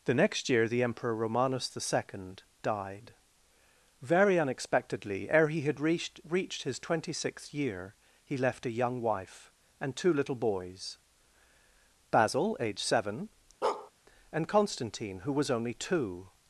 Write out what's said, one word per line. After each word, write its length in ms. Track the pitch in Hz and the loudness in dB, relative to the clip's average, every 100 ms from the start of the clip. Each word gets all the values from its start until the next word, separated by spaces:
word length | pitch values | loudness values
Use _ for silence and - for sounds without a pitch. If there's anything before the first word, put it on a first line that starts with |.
The 80 | - | 2
next 340 | 127 208 - - | 4 4 2 2
year 180 | 120 113 | 4 4
the 140 | 120 | 2
emperor 340 | 123 110 123 | 0 -2 -4
Romanus 520 | 110 113 117 131 131 - | -2 0 2 2 0 -6
the 140 | 120 | -6
Second. 640 | - 135 - 98 92 92 _ _ | -2 -2 -2 -12 -12 -14 _ _
died, 480 | 127 104 95 98 113 - _ _ _ _ _ _ _ _ | -4 -2 -6 -12 -18 -20 _ _ _ _ _ _ _ _
very 380 | 127 170 202 180 | 2 6 6 6
unexpectedly, 880 | 139 120 - 131 - 147 104 98 101 | 2 -2 0 0 0 -8 -4 -6 4
ere 180 | 156 156 | 6 6
he 140 | 160 | 2
had 180 | 143 135 | -2 0
reached 420 | 156 165 - - - | 0 0 -4 -12 -2
reached 380 | 175 175 - | -2 -2 -6
his 160 | 143 120 | -6 -6
twenty 320 | - 165 160 | -2 -2 -2
sixth 420 | 151 127 - - | -4 -6 -6 -10
year. 420 | 143 139 92 92 - _ _ | -2 -2 -2 -10 -16 _ _
He 140 | _ 135 | _ 0
left 280 | 127 - 127 | 0 0 -4
a 40 | |
young 320 | 113 123 123 | 0 0 0
wife, 500 | 113 101 95 - - _ _ _ | 0 0 -4 -16 -20 _ _ _
and 160 | 143 | -6
two 200 | 127 185 | 0 2
little 220 | 147 135 127 | 2 0 0
boys, 600 | 117 95 90 92 - - _ _ _ _ _ _ _ _ _ _ _ | 0 0 -6 -12 -14 -14 _ _ _ _ _ _ _ _ _ _ _
Basil, 440 | 131 107 127 202 - | 4 4 2 -2 -2
aged 220 | 113 98 | -4 -4
seven, 440 | - 123 104 113 208 _ _ _ 480 - - _ - - - | 0 0 0 -8 -10 _ _ _ -2 -2 -12 _ -20 -20 -8
and 160 | 160 160 | -4 2
Constantine, 720 | 208 208 - 113 - 107 92 | 2 2 -2 -8 -6 -8 -6
who 100 | 113 | -2
was 180 | 139 139 | 0 2
only 240 | 120 117 | 0 -2
two. 540 | 117 - 180 110 90 95 _ | -6 -2 -2 -2 -6 -16 _